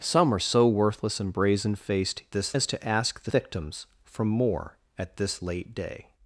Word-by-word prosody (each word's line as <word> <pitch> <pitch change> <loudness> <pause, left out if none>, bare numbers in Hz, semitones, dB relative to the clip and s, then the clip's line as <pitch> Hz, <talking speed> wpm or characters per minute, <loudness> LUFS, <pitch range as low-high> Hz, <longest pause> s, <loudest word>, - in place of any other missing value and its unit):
Some 165 -6 +5
are 100 - 0
so 120 +7 +5
worthless 105 0 +1
and 100 -3 -3
brazen 100 +3 +2
faced 95 -1 -2
this 100 +7 -1
as 140 -1 +3
to - - -5
ask 110 +2 0
the - - -7
victims 75 -1 -3 0.2
for 110 - -5
more 110 - 0 0.2
at 95 0 -9
this 100 -3 -3
late 90 0 -7
day. - - -9
105 Hz, 180 wpm, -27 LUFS, 95-110 Hz, 0.2 s, Some